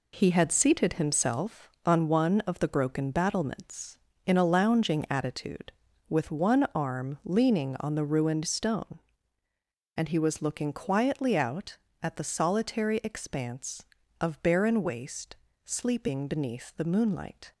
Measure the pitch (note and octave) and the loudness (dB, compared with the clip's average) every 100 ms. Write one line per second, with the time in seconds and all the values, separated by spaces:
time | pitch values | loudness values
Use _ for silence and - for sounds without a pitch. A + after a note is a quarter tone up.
0 | _ - F#3 F3 E3 - C#4 D#4+ F#3 - | _ 2 4 4 2 4 4 4 2 0
1 | D3+ - - A#2 G3+ - - _ - E3 | 0 0 0 -2 -4 -10 -20 _ 2 4
2 | D#3+ D#3+ D#3+ G#3 - F3+ D#3+ D3 C3 - | 4 2 4 2 0 -2 0 0 0 -2
3 | C#3 D3 F#3+ G3 C#3 - - - - - | -4 0 0 0 -4 -6 -16 -16 -16 -18
4 | _ _ - F3+ F3 F3+ G#3 A#3 G#3+ D3+ | _ _ 2 4 4 4 4 4 2 0
5 | - C#3 B2+ - - - - _ _ _ | 0 -4 -4 -8 -10 -12 -16 _ _ _
6 | _ D#3 - D3 F#3 C4 C#4+ E3 C#3 B2+ | _ -2 -2 0 4 4 2 0 -2 -4
7 | C3 D3 - F#3 C4 G3+ C3+ C3 D3+ D3+ | -6 -8 -2 2 4 2 0 -4 -2 -2
8 | D3 D#3 D#3 D#3 D#3 - A3 A3 - E3+ | 2 2 2 0 -2 -2 -2 -2 -6 -16
9 | _ _ _ _ _ _ _ _ _ - | _ _ _ _ _ _ _ _ _ -6
10 | D#3+ E3 D#3 - D3+ - D3 - - G3 | -2 2 0 0 -4 -2 -6 -4 0 2
11 | B3+ - C4 F3+ B2 D#3 - - _ _ | 2 0 0 2 0 -4 -10 -20 _ _
12 | E3 - D3 - E3 G#3 A3+ - G#3+ A3 | -10 -6 -8 -2 0 0 -2 -4 -2 -2
13 | G#3+ - - D3 A#2+ B2 - - - _ | -4 -10 -8 -6 -6 -8 -12 -14 -18 _
14 | _ _ E3 D3+ F3 F3 G#3+ A3+ D3+ A#2+ | _ _ -6 0 2 2 2 2 -2 -6
15 | C3 - - - _ _ - - B3 A#3 | -10 -12 -14 -20 _ _ -10 -4 -2 -2
16 | - C3+ C#3 D#3 C3 B2 - - D#3+ F#3+ | -2 -4 -4 -2 -4 -6 -12 -6 0 2
17 | A#3 D3+ - - - _ | 2 0 -6 -14 -20 _